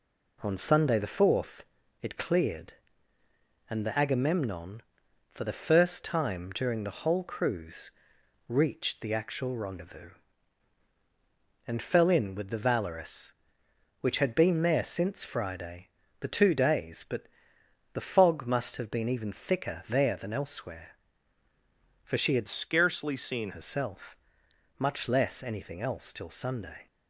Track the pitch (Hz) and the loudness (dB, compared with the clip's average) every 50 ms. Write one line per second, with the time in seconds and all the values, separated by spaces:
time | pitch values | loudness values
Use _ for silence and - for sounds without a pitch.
0 | _ _ _ _ _ _ _ _ - 104 98 92 - - 156 156 156 135 120 107 | _ _ _ _ _ _ _ _ -4 -4 -2 -2 4 4 6 6 6 4 4 2
1 | 98 - - - 202 185 131 95 85 - - - - _ _ _ _ _ _ _ | 2 -2 2 4 4 4 6 2 0 -4 -14 -20 -20 _ _ _ _ _ _ _
2 | - 113 - - - - 170 180 160 110 85 80 82 - - _ _ _ _ _ | -8 -8 -6 -8 -2 0 2 2 2 2 -2 -6 -12 -16 -20 _ _ _ _ _
3 | _ _ _ _ _ _ _ _ _ _ _ _ _ - 113 110 104 107 - 143 | _ _ _ _ _ _ _ _ _ _ _ _ _ -4 -4 -2 -2 0 2 0
4 | 147 139 139 123 127 147 175 185 139 113 92 85 85 90 104 117 _ _ _ _ | 2 2 2 2 2 0 0 0 0 -2 -2 -6 -8 -10 -12 -14 _ _ _ _
5 | _ _ _ _ _ _ _ - 113 107 - - - - 156 165 175 175 - - | _ _ _ _ _ _ _ -6 -6 -6 -6 -6 2 6 6 6 6 4 0 -8
6 | - - - 165 147 117 95 87 87 95 - - 131 123 117 110 104 101 - - | -6 -2 -2 0 0 0 -2 -4 -6 -8 -4 -2 -2 0 0 -2 -4 -6 -8 -2
7 | - 156 170 185 175 - - - 180 143 101 85 80 80 - - - - _ _ | 0 2 2 2 0 -6 -4 -2 0 0 0 -2 -8 -12 -14 -14 -14 -14 _ _
8 | _ _ _ _ _ _ _ _ _ - 117 135 160 139 - - - - - _ | _ _ _ _ _ _ _ _ _ -2 2 2 2 2 0 -4 -6 -6 -6 _
9 | - 107 107 110 110 - - - 135 127 127 117 104 95 95 87 87 87 - - | -4 -2 -2 -2 -2 -6 -6 -4 -4 -4 -2 -4 -4 -6 -6 -10 -12 -14 -16 -16
10 | - 87 90 _ _ _ _ _ _ _ _ _ _ _ _ _ _ _ _ _ | -16 -18 -20 _ _ _ _ _ _ _ _ _ _ _ _ _ _ _ _ _
11 | _ _ _ _ _ _ _ _ _ _ _ _ _ - 120 117 - - - 175 | _ _ _ _ _ _ _ _ _ _ _ _ _ -6 -4 -4 -2 2 4 6
12 | 170 180 185 151 107 98 95 98 101 98 117 107 104 127 123 117 104 87 82 82 | 6 6 4 4 2 0 -4 -6 -6 -4 -6 0 2 2 2 2 0 -2 -6 -8
13 | 78 - - - - - _ _ _ _ _ _ _ _ _ _ _ _ _ _ | -10 -10 -12 -14 -14 -16 _ _ _ _ _ _ _ _ _ _ _ _ _ _
14 | - 131 - - 143 127 113 - 165 185 170 160 165 170 165 123 101 - - - | -2 -2 2 2 0 2 6 6 6 6 6 4 4 4 4 2 2 0 0 0
15 | 175 196 196 - - - - 120 104 95 92 90 90 85 87 90 92 _ _ _ | 0 0 0 -6 -12 -6 -4 -4 -4 -4 -6 -8 -8 -10 -12 -14 -18 _ _ _
16 | _ _ _ _ - 131 - - 202 196 156 147 160 151 156 110 80 82 82 - | _ _ _ _ -8 -6 2 4 4 4 6 4 4 4 4 2 0 -6 -12 -12
17 | - _ - - _ - _ _ _ _ _ _ _ _ _ _ _ _ _ 127 | -8 _ -8 -8 _ -12 _ _ _ _ _ _ _ _ _ _ _ _ _ -8
18 | - - - 196 190 175 160 147 127 117 127 120 - - - - 120 104 - 117 | -8 4 8 8 8 8 6 2 -2 0 0 0 0 -2 -6 -6 -6 -4 -2 -2
19 | 110 120 127 120 110 104 - - - - 185 185 - - 82 82 - - 117 135 | 0 0 -2 -2 -4 -6 -6 -8 -2 -2 -2 0 0 -8 -8 -8 -6 0 2 2
20 | 143 123 98 - - 107 110 131 143 - - - - 90 82 82 82 - - _ | 4 2 2 -2 -4 -4 -2 -4 -4 -4 -6 -8 -8 -10 -12 -12 -16 -20 -20 _
21 | _ _ _ _ _ _ _ _ _ _ _ _ _ _ _ _ _ _ _ _ | _ _ _ _ _ _ _ _ _ _ _ _ _ _ _ _ _ _ _ _
22 | _ - - 120 - - 143 123 107 - - - - _ - 160 175 175 - - | _ -4 -2 0 2 2 2 2 0 -2 -6 -6 -4 _ 2 4 4 4 2 -2
23 | - 151 139 123 - - 143 120 110 - - 85 - - - 143 135 107 90 - | -4 -4 -4 -4 -4 -4 -4 -4 -4 -6 -6 -6 -6 -4 -2 -2 -2 -4 -6 -12
24 | - - - _ _ _ _ _ _ _ _ _ _ _ _ _ 131 139 139 - | -18 -20 -20 _ _ _ _ _ _ _ _ _ _ _ _ _ -2 -2 -2 -2
25 | - - 117 135 120 - - - - 123 107 101 85 - 85 87 - 135 110 82 | -2 0 2 2 2 2 -2 -6 -6 -6 -6 -6 -6 -8 -8 -4 -4 -4 -4 -6
26 | - - - - 95 82 - - - 127 131 117 92 82 - - - _ _ _ | -8 -12 -10 -10 -10 -10 -8 -6 -4 -4 -4 -4 -6 -10 -12 -16 -18 _ _ _
27 | _ | _